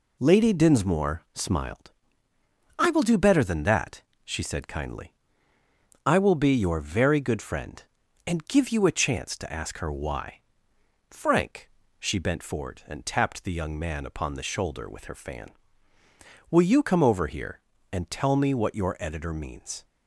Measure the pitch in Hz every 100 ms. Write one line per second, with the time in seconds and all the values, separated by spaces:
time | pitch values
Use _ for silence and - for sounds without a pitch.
0 | _ _ 135 202 226 170 160 127 95 80
1 | 73 80 _ - - 85 64 - - _
2 | _ _ _ _ _ _ _ - 349 311
3 | 220 220 202 170 104 82 78 107 - -
4 | _ _ - - 85 76 - 82 65 55
5 | - _ _ _ _ _ _ _ _ _
6 | - 180 202 160 139 135 90 80 73 92
7 | 135 151 123 110 - 76 62 - _ _
8 | _ _ - 170 - 277 254 226 190 -
9 | - 95 - - - 80 78 - 80 71
10 | 76 71 - - _ _ _ _ _ _
11 | _ - 311 240 69 - - _ _ _
12 | - 95 92 82 - 82 67 - - 73
13 | - - 110 - - 82 78 76 85 73
14 | 65 - 78 69 - - 87 62 52 55
15 | - - - 62 52 _ _ _ _ _
16 | _ _ - - _ 170 180 269 - 180
17 | 135 95 78 71 55 - _ _ _ 90
18 | 85 - 139 139 139 131 104 107 92 -
19 | 80 80 82 80 67 58 - - _ _